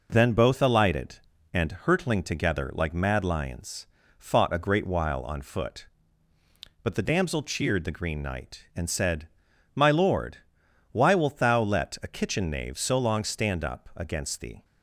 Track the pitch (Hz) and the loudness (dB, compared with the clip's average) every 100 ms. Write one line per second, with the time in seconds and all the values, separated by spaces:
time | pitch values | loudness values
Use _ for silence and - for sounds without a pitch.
0 | _ 113 120 110 120 135 135 113 104 73 | _ 4 4 6 4 6 4 6 4 2
1 | 60 - _ _ _ 90 82 - - 180 | -6 -16 _ _ _ -2 -2 -2 0 0
2 | 131 104 82 80 87 82 67 76 80 85 | 2 -2 -2 -2 0 0 -4 -2 -2 0
3 | 98 107 90 80 69 62 - - - _ | 0 0 0 -2 -4 -8 -14 -16 -16 _
4 | _ _ - 123 98 85 95 104 92 87 | _ _ 0 2 2 0 0 0 0 -2
5 | 78 67 62 73 - 101 62 - - _ | 0 -2 -6 -8 -8 -8 -8 -10 -20 _
6 | _ _ _ _ _ _ - _ 113 101 | _ _ _ _ _ _ -20 _ -4 -4
7 | 92 165 185 160 135 - 95 98 80 80 | 0 0 0 -2 -4 -4 0 0 -2 -6
8 | 87 76 69 64 - - - - 87 - | -6 -4 -6 -8 -12 -20 -14 -6 -6 0
9 | 92 80 80 _ _ _ _ - 147 151 | 0 -2 -8 _ _ _ _ 2 4 4
10 | 185 98 60 - _ _ _ _ _ 101 | 4 2 -4 -12 _ _ _ _ _ 2
11 | 147 190 147 - 123 120 107 98 67 - | 4 4 2 2 2 4 2 0 -2 -8
12 | - - 214 - 87 71 60 - - 131 | -12 -6 -4 -2 -2 -4 -6 -6 -2 0
13 | 120 107 107 - 107 87 76 62 - - | 2 0 -4 -2 -2 -2 -4 -8 -14 -12
14 | 82 80 71 - 58 52 _ _ | -6 -6 -6 -10 -12 -14 _ _